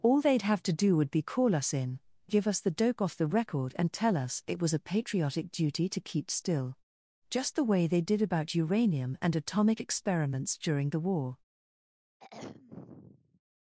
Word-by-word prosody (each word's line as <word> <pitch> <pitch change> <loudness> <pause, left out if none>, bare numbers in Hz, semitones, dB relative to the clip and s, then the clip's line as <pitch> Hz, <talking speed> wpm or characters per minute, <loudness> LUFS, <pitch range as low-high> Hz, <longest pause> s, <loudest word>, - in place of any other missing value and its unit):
All 250 +5 +6
they'd 280 -6 +4
have 205 -3 +1
to 185 - +1
do 185 +3 +4
would 150 -3 +1
be 160 - +2
call 245 - +2
us 145 -1 0
in, 130 -1 -3 0.3
give 210 -1 +2
us 205 - +1
the 195 - +1
dope 225 +5 +1
off 185 -5 -2
the 165 - +1
record, 150 - -1
and 170 -1 +1
tell 225 -1 +2
us 130 -4 -3
it 175 - -4
was 165 -1 +1
a 155 - 0
patriotic 175 - -2
duty 165 +2 -1
to 190 - -3
keep 155 -3 -5
still. 135 -8 -2 0.5
Just 255 +3 -2
the 310 -4 +2
way 190 -6 +3
they 175 +1 +2
did 210 +6 +1
about 170 -6 0
uranium 165 - +1
and 170 -2 +1
atomic 210 +8 +2
experiments 150 -13 -1
during 145 -4 -1
the 160 - -2
war." 155 -8 -2
170 Hz, 180 wpm, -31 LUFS, 150-210 Hz, 0.5 s, All